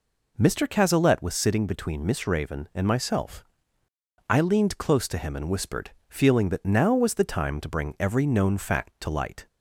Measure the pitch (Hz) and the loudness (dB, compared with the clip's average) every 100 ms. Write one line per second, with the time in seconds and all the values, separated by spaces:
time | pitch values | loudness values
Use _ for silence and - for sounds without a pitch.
0 | _ _ _ - 143 - 294 - 185 170 | _ _ _ 2 2 2 -2 0 2 4
1 | 165 98 87 - 110 107 101 90 - 76 | 4 2 0 -2 0 0 -2 -4 -6 -4
2 | 78 127 - 82 71 71 73 - 98 123 | -2 -2 -2 -2 -2 -8 -8 -2 0 0
3 | - - 60 - _ _ _ _ _ _ | -2 -4 -6 -16 _ _ _ _ _ _
4 | _ _ - 131 170 214 202 - - 139 | _ _ 0 2 4 2 2 0 2 2
5 | - 85 80 69 76 98 - 60 - - | 2 -6 -6 -6 -4 -4 -4 -8 -10 -20
6 | _ - 135 123 98 90 95 107 180 254 | _ 2 4 4 2 -2 0 2 4 2
7 | 240 - 190 - 71 73 76 80 73 - | 0 0 -2 0 -2 -4 -4 -4 -4 -2
8 | 98 120 147 110 98 98 - 78 - _ | -2 0 2 2 2 0 -2 -4 -4 _
9 | - 76 64 - - _ | -6 -4 -6 -10 -20 _